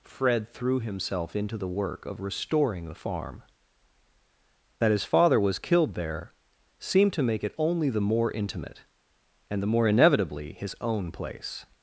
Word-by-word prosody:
Fred 120 -5 0
threw 125 +2 -1
himself 95 -6 -4
into 105 +2 -3
the 95 -3 -4
work 95 +1 -4
of - - -8
restoring 100 - -1
the 80 -1 -10
farm. - - -7 1.4
That 110 -1 +4
his 105 -1 +2
father 170 0 +5
was 100 -2 +1
killed 175 -3 +3
there, 80 -1 -6 0.5
seemed 200 +1 +4
to 150 - 0
make 115 -4 0
it 105 - -3
only 160 -1 +1
the 110 -4 -1
more 115 +3 +1
intimate 105 -2 -6 0.7
and 100 -1 -2
the - - -1
more 115 +1 +3
inevitably 100 - +4
his 100 -2 -7
own 110 -7 -2
place. - - -8
105 Hz, 155 wpm, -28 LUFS, 95-125 Hz, 1.4 s, father